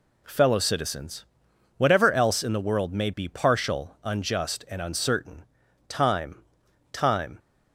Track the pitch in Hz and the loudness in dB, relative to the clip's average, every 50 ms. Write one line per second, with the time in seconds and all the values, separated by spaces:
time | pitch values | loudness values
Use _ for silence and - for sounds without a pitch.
0 | _ _ _ _ _ - - - 143 131 117 101 - - 107 82 78 - - 71 | _ _ _ _ _ -10 2 4 4 4 4 2 0 -2 -2 -2 -4 -6 -8 -8
1 | 69 82 - - - _ _ _ _ _ _ _ _ _ _ _ 127 139 180 190 | -10 -12 -14 -16 -18 _ _ _ _ _ _ _ _ _ _ _ 4 4 6 6
2 | 226 208 - 127 120 113 110 - - 120 107 104 95 101 110 107 95 85 90 101 | 4 4 4 4 4 4 2 0 -2 -2 -2 -2 0 0 0 0 0 0 -2 -2
3 | 107 107 95 - 92 85 _ - - 139 123 - - - 87 69 73 - - _ | -2 -2 -4 -6 -8 -8 _ 2 2 2 4 4 0 -4 -4 -4 -6 -10 -18 _
4 | - 104 104 104 92 - 113 95 82 - - - - - 98 92 85 85 85 - | -8 -4 -4 -4 -2 -2 -2 -2 -2 -4 -6 -10 -10 -10 -8 -8 -6 -6 -4 -2
5 | - 139 120 - - - - 78 - _ _ _ _ _ _ _ _ _ - - | 0 0 0 0 -2 -10 -18 -20 -20 _ _ _ _ _ _ _ _ _ -2 0
6 | 143 127 104 87 78 71 - - _ _ _ _ _ _ _ _ _ _ - - | 2 2 2 0 -4 -8 -12 -20 _ _ _ _ _ _ _ _ _ _ -4 0
7 | 151 135 110 95 82 62 - - _ _ _ _ _ _ | 2 2 2 2 -2 -6 -12 -18 _ _ _ _ _ _